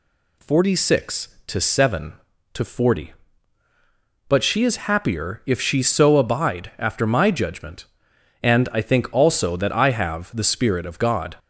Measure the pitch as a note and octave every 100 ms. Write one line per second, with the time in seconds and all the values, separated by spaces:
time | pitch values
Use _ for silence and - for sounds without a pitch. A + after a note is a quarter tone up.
0 | _ _ _ _ _ D3+ F#3+ F#3 - D3+
1 | - - - - - F#2+ - - C3+ F2
2 | D#2 - _ _ _ - - - B2 F2+
3 | C#2 - _ _ _ _ _ _ _ _
4 | _ _ _ C#3 - G#3 B3 - - G#3
5 | - D#2+ E2 - - B2 - C#3 B2 -
6 | D3 D3 A2+ A#2+ D#3+ F2+ - - A2+ -
7 | A2 A#2+ G3+ D#3+ F2 - D#2 E2+ - _
8 | _ _ _ _ A#2 A#2+ B2 A2+ - B2+
9 | A2 B2 D#3+ D#3+ F2+ F2 G2+ A2 C3+ A2+
10 | F2 E2 F2 A#2 G#2 - A#2+ F2 E2 D#2+
11 | A#2 G#2+ D#2 -